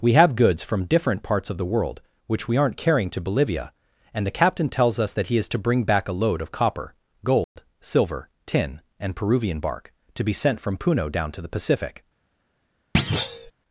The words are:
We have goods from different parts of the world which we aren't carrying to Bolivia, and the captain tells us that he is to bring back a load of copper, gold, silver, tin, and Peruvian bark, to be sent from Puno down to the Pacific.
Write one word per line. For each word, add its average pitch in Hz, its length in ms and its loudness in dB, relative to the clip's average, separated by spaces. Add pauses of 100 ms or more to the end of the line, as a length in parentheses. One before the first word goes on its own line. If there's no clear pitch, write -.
We 117 120 4
have 151 220 8
goods 104 280 4
from 95 220 -2
different 123 360 0
parts 104 300 -2
of 87 80 -6
the 90 60 -2
world 90 360 -2 (240)
which 113 220 -4
we 117 100 0
aren't 139 200 0
carrying 127 340 0
to 92 100 -6
Bolivia, 95 500 -2 (420)
and 104 120 -2
the 98 60 -2
captain 165 380 2
tells 120 300 0
us 107 140 -2
that 101 140 -2
he 117 100 -2
is 107 140 0
to 113 80 -2
bring 120 260 0
back 101 240 0
a 98 40 -4
load 92 280 0
of 80 120 -8
copper, - 420 -2 (300)
gold, 123 400 0 (160)
silver, 82 500 0 (160)
tin, 76 340 -2 (200)
and 98 160 -4
Peruvian 104 440 0
bark, 69 320 -6 (220)
to 113 100 -2
be 104 80 2
sent 127 280 2
from 95 180 -4
Puno 104 320 0
down 78 220 -4
to 85 100 -10
the 85 60 -10
Pacific. - 560 -2 (1700)